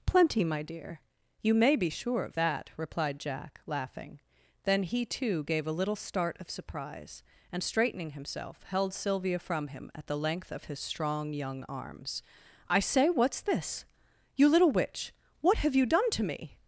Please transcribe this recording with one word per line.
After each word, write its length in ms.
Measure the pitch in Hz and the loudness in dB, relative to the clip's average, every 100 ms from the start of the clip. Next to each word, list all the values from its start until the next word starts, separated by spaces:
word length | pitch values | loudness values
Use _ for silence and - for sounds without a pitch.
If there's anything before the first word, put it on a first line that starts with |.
"Plenty, 380 | - 359 339 226 | 6 6 6 4
my 200 | 170 151 | 0 -2
dear! 360 | 151 165 - 135 _ _ _ _ | -6 -10 -12 -14 _ _ _ _
You 100 | 214 | 2
may 220 | 220 233 | 6 6
be 160 | 294 175 | 4 0
sure 320 | - 240 247 | -2 -2 -2
of 140 | 127 | -2
that," 360 | - 165 147 - - | -2 0 -2 -8 -10
replied 420 | 160 - 151 143 | -6 -2 -4 -4
Jack, 420 | 151 135 - - - | -6 -6 -10 -16 -6
laughing; 540 | 143 131 - - 151 _ _ _ _ | -6 -6 -10 -14 -16 _ _ _ _
then 220 | - 196 | 0 0
he, 200 | 180 240 | 2 -2
too, 380 | 240 - 240 165 | -2 -2 0 0
gave 240 | 147 156 156 | 0 -2 0
a 80 | |
little 220 | 160 190 208 | -2 -2 -2
start 400 | - 196 170 - | -4 -2 -2 -4
of 100 | 175 | -12
surprise, 720 | - - 156 143 147 - - _ _ _ | -12 -10 -10 -8 -10 -14 -18 _ _ _
and, 140 | 180 | -6
straightening 480 | - 220 233 - 160 | -2 0 0 0 -8
himself, 500 | 139 143 143 - - | -8 -10 -8 -10 -14
held 320 | - 190 196 | -4 -2 -2
Sylvia 460 | - 202 196 185 175 | -2 -2 0 0 -4
from 260 | - 165 143 | -2 -4 -4
him 240 | 139 - - | -8 -12 -14
at 100 | - | -6
the 100 | 147 | -2
length 360 | 156 170 - | -2 -2 -6
of 120 | 147 | -10
his 140 | - 143 | -8 -10
strong 540 | - - 151 151 151 | -8 -4 -2 -2 -4
young 320 | 147 135 135 | -4 -6 -6
arms. 580 | - 135 123 71 135 - - - - - - | -8 -8 -8 -12 -10 -10 -12 -20 -20 -20 0
"I 100 | 180 | 0
say 300 | - 269 302 | 4 4 4
what's 320 | 330 233 - | 4 2 2
this? 460 | - 214 - - - _ _ _ _ - | -2 -2 -2 -12 -14 _ _ _ _ 4
You 100 | 285 | 6
little 240 | 330 349 | 8 6
witch, 420 | 202 131 - - _ _ _ | 4 0 -4 -12 _ _ _
what 160 | 320 453 | 2 4
have 180 | 294 | 4
you 100 | 262 | 2
done 240 | 240 330 494 | 4 2 2
to 120 | - | 0
me? 320 | 190 - 147 - | -2 -4 -10 -14